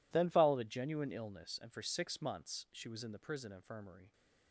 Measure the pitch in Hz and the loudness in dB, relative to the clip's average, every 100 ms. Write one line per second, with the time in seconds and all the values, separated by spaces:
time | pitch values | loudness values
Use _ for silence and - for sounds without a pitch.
0 | _ 165 175 175 151 135 110 127 139 156 | _ 4 6 8 8 6 0 -2 -2 -2
1 | 139 98 110 95 82 - 113 - - - | -2 -4 -6 -8 -10 -10 -8 -8 -4 -2
2 | 175 - 143 92 - - - - 123 110 | -4 -4 -4 -4 -8 -10 -10 -12 -8 -8
3 | 117 104 - 147 117 95 - 110 101 90 | -8 -8 -6 -6 -6 -12 -12 -12 -10 -16
4 | 92 _ _ _ _ | -20 _ _ _ _